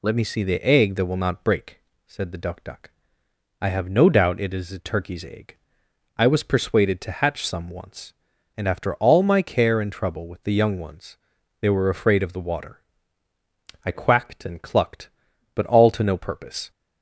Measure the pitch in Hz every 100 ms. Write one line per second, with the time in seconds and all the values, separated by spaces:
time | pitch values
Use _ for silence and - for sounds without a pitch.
0 | 104 117 110 - 95 87 - 143 104 95
1 | 90 92 92 87 - 92 - - _ _
2 | _ - 92 87 90 85 - - - _
3 | _ _ _ _ _ _ 98 92 90 98
4 | 180 117 87 90 98 92 87 95 - 90
5 | 82 87 82 - - _ _ _ _ _
6 | _ - 120 147 - 127 - 113 98 92
7 | - - 147 - - 87 87 87 - -
8 | - _ _ _ _ - 98 90 98 -
9 | 113 165 196 196 - - 117 113 104 -
10 | 95 82 85 87 - 104 107 95 78 78
11 | - - _ _ _ _ 104 98 95 90
12 | 113 101 92 92 87 82 - - _ _
13 | _ _ _ _ _ _ - _ - -
14 | - 123 - - - 87 - 110 87 -
15 | - _ _ _ _ - 101 117 117 -
16 | 101 92 - - - - - _ _ _